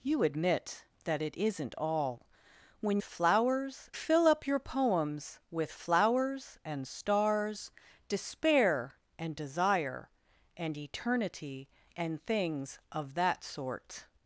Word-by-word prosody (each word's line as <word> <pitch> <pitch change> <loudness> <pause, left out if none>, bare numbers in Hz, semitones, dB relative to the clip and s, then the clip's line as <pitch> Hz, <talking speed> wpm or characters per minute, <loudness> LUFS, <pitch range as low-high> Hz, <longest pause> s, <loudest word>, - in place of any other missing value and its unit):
You 295 +3 +2
admit 160 +3 0 0.2
that 155 -2 -1
it 155 -2 -4
isn't 185 - -1
all 150 -6 -2 0.5
when 205 -1 +1
flowers 250 +11 +2
fill 330 -1 +4
up 310 -2 +6
your 280 0 +2
poems 170 - -1
with 160 -2 -2
flowers 255 +10 +2
and 145 -4 -6
stars, 210 +2 0 0.4
despair 200 - +3 0.2
and 160 -2 -6
desire, 160 +1 0 0.5
and 160 -3 -4
eternity 150 - -3 0.3
and 160 -2 -4
things 165 -11 -2
of 145 -3 -6
that 180 0 +1
sort. 130 -4 -8
175 Hz, 110 wpm, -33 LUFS, 150-220 Hz, 0.5 s, up